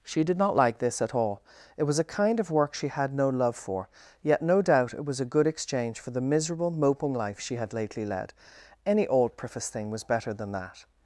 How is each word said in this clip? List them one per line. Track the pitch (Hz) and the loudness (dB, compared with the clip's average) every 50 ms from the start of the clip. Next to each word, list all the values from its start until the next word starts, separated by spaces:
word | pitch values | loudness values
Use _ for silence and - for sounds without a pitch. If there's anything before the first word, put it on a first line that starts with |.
| _ | _
She | - - 151 160 | -2 0 0 2
did | 170 185 | 2 2
not | 180 196 202 - | 2 2 2 4
like | - 127 120 117 - | 4 4 4 2 0
this | 127 120 - - | -2 -2 0 0
at | 117 110 - | -4 0 0
all; | 123 113 104 101 - _ _ - - - - _ | 0 0 0 -2 -6 _ _ -20 -20 -20 -20 _
it | - 151 | -2 0
was | 143 147 156 | 0 2 0
a | 160 | 0
kind | - - - 202 214 233 226 | -2 0 0 2 2 2 0
of | 202 165 | -2 2
work | 156 151 147 143 - | 2 2 2 2 0
she | - - | -6 -6
had | 139 - 147 139 135 135 | -4 -2 -2 -2 -2 0
no | 139 139 135 | 0 0 2
love | 131 127 127 120 117 | 2 2 2 0 0
for; | - - - 95 92 95 _ _ - - - _ _ - | -2 -8 -6 -6 -6 -6 _ _ -20 -20 -20 _ _ 0
yet | 151 147 - | 2 2 2
no | 160 165 180 196 | 4 2 2 4
doubt | 190 185 156 131 123 117 - | 4 6 4 4 4 2 -4
it | - 147 | -8 -6
was | 143 135 131 | -6 -4 -4
a | 131 | -4
good | 123 127 151 151 | 2 2 4 4
exchange | 156 156 - - - 143 127 120 117 113 - | 4 0 -2 -8 -4 -2 -2 -2 -2 -6 -8
for | - 127 | -12 -6
the | 123 127 | -4 -2
miserable | 127 139 147 156 156 160 170 165 170 175 | 0 2 2 2 0 -2 -4 -2 -2 -2
moping | 170 156 147 139 139 - 156 143 131 | 0 2 2 2 2 2 -2 -2 -2
life | 120 107 101 101 - | -2 -2 -4 -6 -8
she | - - 120 | -8 -6 -4
had | 117 113 104 120 | -4 -4 -4 -2
lately | 113 110 104 - 117 110 | -4 -4 -4 -4 -6 -4
led. | 101 98 92 104 - _ _ - - - - - - - _ _ | -2 -2 -4 -4 -8 _ _ -20 -20 -20 -20 -20 -20 -20 _ _
Any | 196 208 214 196 | 0 2 2 2
old | - 131 131 123 117 - | 4 4 4 2 2 0
preface | - - 120 - 120 - - | -8 -12 -10 -8 -8 -8 -6
thing | - 113 107 107 | -6 -6 -6 -6
was | 107 110 - | -6 -8 -2
better | - 120 113 - 117 107 | -2 -2 -2 0 -4 -6
than | 104 107 101 101 | -6 -6 -6 -6
that. | 95 92 92 - - - _ _ _ _ | -8 -8 -10 -14 -20 -20 _ _ _ _